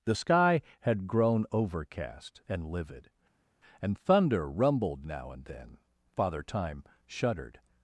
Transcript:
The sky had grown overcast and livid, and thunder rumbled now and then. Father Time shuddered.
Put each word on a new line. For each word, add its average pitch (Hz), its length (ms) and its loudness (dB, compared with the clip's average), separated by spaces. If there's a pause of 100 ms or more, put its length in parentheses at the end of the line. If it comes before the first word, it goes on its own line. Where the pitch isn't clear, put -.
The 113 100 2
sky 175 480 4 (200)
had 101 280 0
grown 113 420 4
overcast 85 960 -4
and 85 200 -6
livid, 78 420 -8 (720)
and 98 180 -2
thunder 139 500 4
rumbled 92 560 0
now 65 280 -8
and 65 140 -14
then. 60 320 -16 (340)
Father 85 320 -2
Time 78 400 -4 (240)
shuddered. 95 520 -4 (240)